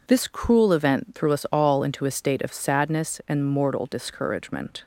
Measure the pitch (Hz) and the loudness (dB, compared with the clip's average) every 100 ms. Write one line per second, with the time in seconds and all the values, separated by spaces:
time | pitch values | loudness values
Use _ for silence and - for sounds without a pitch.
0 | - 254 - - - 233 220 160 143 135 | 4 2 2 -6 2 4 6 4 4 0
1 | - - 156 147 - 151 151 139 139 - | -4 -4 0 0 0 2 4 2 0 -2
2 | 139 - 139 135 147 - - 139 151 156 | -4 -2 -2 -2 -4 -6 -2 0 0 -2
3 | 160 - - 147 139 139 139 131 - 120 | -4 -8 -4 -2 0 0 0 -2 -6 -8
4 | - - - 98 - 67 65 - | -10 -6 -4 -4 -6 -8 -8 -12